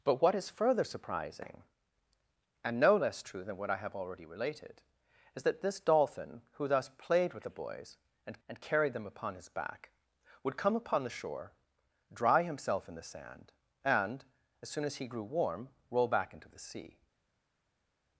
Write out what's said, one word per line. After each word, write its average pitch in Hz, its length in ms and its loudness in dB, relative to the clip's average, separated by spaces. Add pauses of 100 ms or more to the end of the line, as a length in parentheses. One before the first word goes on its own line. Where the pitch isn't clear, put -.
But 131 180 4
what 180 140 8
is 196 140 -4
further 220 340 2
surprising, - 760 -6 (1000)
and 120 160 -2
no 180 180 10
less 131 240 0
true 92 220 -10
than 95 140 -6
what 101 120 -4
I 113 80 2
have 101 180 -8
already 90 300 -8
related, 107 580 -8 (520)
is - 80 -10
that - 180 0
this 196 180 -2
dolphin, 135 640 2 (120)
who 147 140 -4
thus 131 300 2
played 175 360 2
with 107 100 -14
the 98 60 -8
boys 60 480 -10 (280)
and - 220 -12
and 120 140 -12
carried 151 340 0
them 110 120 -8
upon 98 300 -8
his 87 140 -18
back, - 420 -8 (520)
would 131 140 -2
come 208 180 2
upon 226 280 0
the 120 60 -4
shore, 76 440 -8 (600)
dry 131 300 6
himself 127 440 -4
in 82 80 -12
the 80 80 -12
sand, - 480 -16 (320)
and, 120 420 0 (360)
as - 80 -14
soon 151 140 -4
as 143 140 -4
he 127 100 -6
grew 117 160 -4
warm, 120 460 -4 (200)
roll 123 180 4
back 104 260 0
into - 160 -18
the - 100 -20
sea. - 420 -14 (1200)